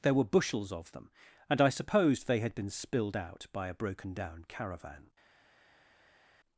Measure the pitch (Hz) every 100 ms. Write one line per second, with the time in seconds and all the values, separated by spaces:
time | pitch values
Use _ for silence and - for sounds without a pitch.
0 | 143 135 117 185 - 113 98 87 - -
1 | - _ - - _ 139 139 - - 214
2 | 165 123 - 120 113 - 101 - - 131
3 | 104 104 85 87 - 98 92 87 104 92
4 | 95 92 85 82 82 - 107 85 76 71
5 | - _ _ _ _ _ _ _ _ _
6 | _ _ _ _ _